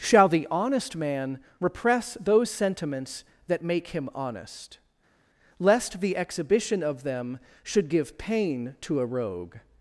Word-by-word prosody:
Shall 200 -5 +9
the 165 -4 +1
honest 210 +6 0
man 140 -4 -3 0.2
repress 240 +6 +1
those 215 +3 +5
sentiments 165 - -3 0.2
that 170 -1 -1
make 170 0 -1
him 160 -6 -5
honest, 130 -4 -9 0.8
lest 205 +1 +4
the 195 -2 0
exhibition 190 +3 0
of 145 -2 -3
them 125 -1 -5 0.2
should 205 -7 +1
give 155 -1 0
pain 155 - -2
to 150 -4 -2
a 125 - +1
rogue 105 -9 -6
170 Hz, 135 wpm, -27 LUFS, 135-205 Hz, 0.8 s, Shall